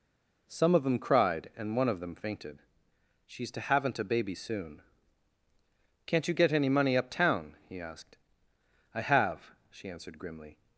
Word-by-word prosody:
Some 165 +2 +2
of 170 - +5
them 130 -2 0
cried - - +2
and 110 0 -6
one 130 0 +2
of 100 -7 -2
them 90 -1 -9
fainted. 90 -7 -10 0.6
She's 120 -1 -9
to - - -8
haven't 140 -4 0
a 110 - -2
baby 105 -2 -2
soon." 85 -6 -9 1.2
"Can't 165 -3 0
you 175 - -1
get 170 -1 +4
any 145 -3 +2
money 135 -1 +3
uptown?" 125 - 0
he 95 - -11
asked. 80 -2 -14 0.8
"I - - -4
have," - - +1 0.2
she - - -15
answered - - -13
grimly. 80 -4 -14
115 Hz, 155 wpm, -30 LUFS, 90-140 Hz, 1.2 s, of